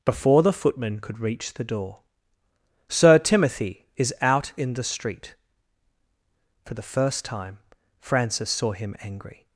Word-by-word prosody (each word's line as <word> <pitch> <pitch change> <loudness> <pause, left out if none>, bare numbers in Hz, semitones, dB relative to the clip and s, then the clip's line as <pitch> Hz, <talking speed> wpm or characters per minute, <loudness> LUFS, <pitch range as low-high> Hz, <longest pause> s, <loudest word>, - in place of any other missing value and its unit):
Before 140 +3 +5
the 200 +3 +3
footman 120 - -3
could 110 +1 -12
reach 115 0 -5
the - - -7
door 100 -4 -8 0.9
Sir 160 -2 +8
Timothy 135 - 0
is 135 -3 -1
out 135 +1 +2
in 130 -4 -4
the 125 +1 -6
street. - - -7 1.3
For - - -11
the - - -11
first 135 0 -2
time 100 -3 -10 0.4
Francis 115 -1 -1
saw 115 -2 -1
him 100 0 -9
angry. 100 -2 -15
115 Hz, 140 wpm, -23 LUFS, 105-135 Hz, 1.3 s, Sir